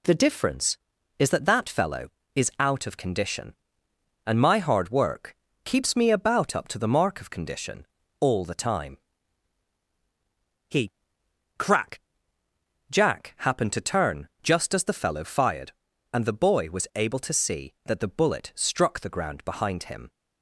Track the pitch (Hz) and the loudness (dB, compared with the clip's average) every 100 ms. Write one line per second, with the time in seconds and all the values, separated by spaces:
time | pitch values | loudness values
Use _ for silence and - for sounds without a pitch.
0 | - 160 285 - 92 65 - - _ _ | 2 4 4 4 -2 0 -4 -4 _ _
1 | _ - 139 175 151 240 - - 82 65 | _ 0 2 2 2 2 0 -2 -2 -4
2 | 62 _ _ 135 123 - 139 135 - - | -10 _ _ -2 -2 0 0 0 -6 -8
3 | 92 87 - - 53 - _ _ _ _ | -4 -2 -2 -6 -10 -18 _ _ _ _
4 | _ _ - 113 143 214 156 104 87 127 | _ _ 0 4 4 4 4 2 2 0
5 | 95 - - _ _ _ - 262 262 247 | 0 -2 -14 _ _ _ 0 0 2 2
6 | 233 208 220 233 156 - - 101 110 139 | 4 4 2 0 0 -4 -6 -4 2 4
7 | 190 - - - 80 - - 50 - _ | 2 -2 -12 -8 -6 -8 -10 -12 -18 _
8 | _ _ 143 107 87 85 120 98 71 67 | _ _ 2 2 -2 -4 -2 -4 -6 -14
9 | _ _ _ _ _ _ _ _ _ _ | _ _ _ _ _ _ _ _ _ _
10 | _ _ _ _ _ _ _ 151 107 _ | _ _ _ _ _ _ _ -2 -2 _
11 | _ _ _ _ _ _ - 202 - - | _ _ _ _ _ _ 0 0 0 -16
12 | _ _ _ _ _ _ _ _ _ - | _ _ _ _ _ _ _ _ _ 2
13 | 202 101 - - 135 131 110 110 - 196 | 2 0 -10 -4 -2 0 -2 -2 0 2
14 | 151 73 73 _ - 160 - 190 - - | 2 -2 -10 _ 2 2 2 0 0 -2
15 | 90 76 78 - 123 71 65 _ _ _ | -4 -4 -4 0 0 0 -12 _ _ _
16 | _ 123 113 107 185 175 82 92 - 110 | _ -2 -2 2 4 4 0 -6 -6 -2
17 | 110 131 - 160 - 80 67 _ - 104 | -2 -2 -4 -2 -2 -4 -8 _ -6 -4
18 | 101 - 160 78 - - - - 175 - | -4 0 0 0 -8 -6 -4 2 0 0
19 | 95 90 78 73 - - 104 90 - 53 | -8 -6 -8 -8 -10 -4 -2 -2 -8 -14
20 | 60 _ _ _ | -14 _ _ _